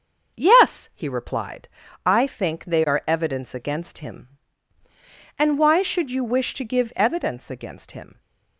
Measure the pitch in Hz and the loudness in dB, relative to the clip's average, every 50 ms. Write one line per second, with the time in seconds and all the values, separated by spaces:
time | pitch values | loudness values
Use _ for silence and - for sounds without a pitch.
0 | _ _ _ _ _ _ _ - 240 359 466 508 440 - - - - - _ _ | _ _ _ _ _ _ _ 0 4 6 8 8 8 6 2 -4 -4 -8 _ _
1 | - 143 127 123 - - 135 117 101 - 50 - - _ _ - - - - _ | -6 -4 -4 -6 -6 -4 -4 -4 -4 -6 -12 -16 -16 _ _ -20 -20 -20 -20 _
2 | _ 180 190 226 269 269 - - 196 165 160 165 - 180 165 160 160 151 143 - | _ 2 2 2 2 0 -2 -2 -2 -2 -2 -4 -4 0 2 2 4 2 0 0
3 | - - 165 160 170 151 139 131 127 - - 123 - 147 147 160 170 - - - | 0 -2 -2 0 0 -4 -4 -4 -6 -6 -8 -6 -4 -4 -4 -4 -6 -8 -10 -10
4 | 151 123 98 - 127 _ 139 _ _ _ _ _ _ _ _ _ _ _ _ _ | -10 -10 -12 -14 -18 _ -20 _ _ _ _ _ _ _ _ _ _ _ _ _
5 | _ - - - - - _ - 294 302 294 277 311 302 311 359 392 - - 370 | _ -20 -20 -20 -20 -20 _ 0 0 0 2 4 4 4 4 4 2 0 0 -2
6 | 311 247 247 262 254 220 240 262 247 - - - 247 220 254 247 240 220 - - | -2 -2 -2 -4 -2 0 0 0 0 -2 -4 -6 -6 0 0 0 0 0 0 0
7 | 202 247 302 349 - 170 123 123 - - 131 - 117 95 69 - - - - 117 | 0 0 0 -2 -4 -4 -6 -6 -8 -10 -8 -8 -10 -12 -10 -10 -12 -10 -10 -12
8 | - - - _ _ _ _ _ _ _ _ | -14 -16 -20 _ _ _ _ _ _ _ _